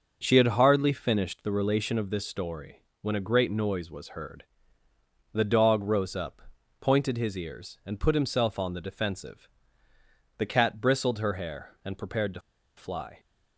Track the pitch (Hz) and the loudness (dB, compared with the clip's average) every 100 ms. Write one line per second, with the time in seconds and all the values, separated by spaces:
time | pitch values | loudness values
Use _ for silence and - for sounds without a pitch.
0 | _ _ - 127 123 107 131 143 143 139 | _ _ 4 6 6 6 6 6 2 0
1 | - 107 95 - 107 101 101 107 - 117 | 0 2 0 -4 -2 0 0 0 0 -2
2 | 101 104 - - 85 80 71 - _ _ | -2 -4 -6 -6 -6 -6 -12 -20 _ _
3 | 107 107 95 123 110 104 107 92 82 73 | -4 -4 0 2 2 0 0 -2 -6 -12
4 | - 87 73 - - _ _ _ _ _ | -12 -12 -12 -14 -20 _ _ _ _ _
5 | _ _ _ 107 104 113 110 107 101 107 | _ _ _ -2 2 6 6 4 2 0
6 | 95 95 80 - - - _ _ - 139 | 0 -4 -8 -10 -20 -20 _ _ 2 2
7 | 135 120 113 95 80 62 - - 98 101 | 2 -4 -4 -4 -8 -10 -16 -16 -10 -2
8 | 156 151 135 127 117 - 92 87 90 - | 0 0 -2 0 0 -2 -6 -6 -8 -4
9 | 107 92 67 - _ _ _ _ _ _ | -4 -4 -12 -18 _ _ _ _ _ _
10 | _ _ _ - - 127 117 107 120 135 | _ _ _ -6 0 2 2 2 0 2
11 | 127 107 107 104 85 71 - _ 98 98 | 0 0 -2 -2 -6 -8 -14 _ -10 -8
12 | 95 117 101 90 _ _ _ _ - 87 | -6 -2 -2 -4 _ _ _ _ -8 -8
13 | - - _ _ _ | -8 -16 _ _ _